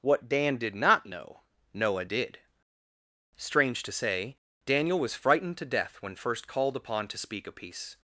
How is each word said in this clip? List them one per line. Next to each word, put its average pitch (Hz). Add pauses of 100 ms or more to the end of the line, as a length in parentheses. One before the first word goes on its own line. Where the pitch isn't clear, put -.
What 131
Dan 139
did 113
not 160
know, 90 (320)
Noah 101
did. 101 (960)
Strange 135
to 101
say, 101 (280)
Daniel 156
was 123
frightened 170
to 160
death 117
when 98
first -
called 135
upon 107
to 101
speak -
a -
piece. - (200)